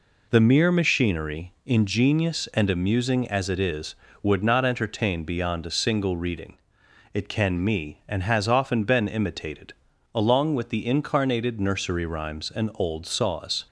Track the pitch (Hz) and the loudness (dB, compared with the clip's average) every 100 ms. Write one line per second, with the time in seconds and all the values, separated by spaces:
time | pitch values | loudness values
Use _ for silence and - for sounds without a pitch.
0 | _ _ _ 117 113 139 175 175 165 - | _ _ _ 6 8 6 4 2 2 2
1 | 117 82 78 76 90 _ - 117 101 101 | 2 0 -4 -6 -10 _ 0 2 2 2
2 | 131 156 165 156 - - 101 90 95 117 | 4 2 0 -4 -4 0 0 2 2 0
3 | 123 127 123 101 95 90 95 78 78 - | 0 -2 0 -2 -2 -2 -2 -2 -10 -16
4 | - - 101 98 107 123 131 120 107 - | -20 -4 0 2 2 2 2 -2 -4 -2
5 | 107 85 80 87 87 85 82 - - 107 | -2 -2 -4 -2 -2 -4 -4 -2 0 0
6 | 98 87 87 82 - - _ _ _ - | 0 -2 -4 -6 -10 -20 _ _ _ -20
7 | _ - 98 - 98 87 98 104 76 - | _ -8 -4 0 2 2 0 0 -4 -14
8 | - 98 92 113 101 127 131 120 107 127 | -6 -4 0 0 2 0 2 -2 2 2
9 | 101 110 98 - 80 73 - - _ _ | 2 -2 -2 -4 -10 -12 -16 -20 _ _
10 | _ 117 107 127 156 139 113 110 113 139 | _ 0 2 2 2 -2 -2 -4 0 -2
11 | 147 147 131 117 120 113 98 95 - 87 | 0 0 0 0 -2 -2 -2 0 -2 -4
12 | 82 80 78 78 - 113 110 - 90 80 | -2 -4 -6 -8 -8 -4 -4 -2 -4 -4
13 | 85 - 107 78 - - - | -6 -2 -2 -2 -6 -8 -8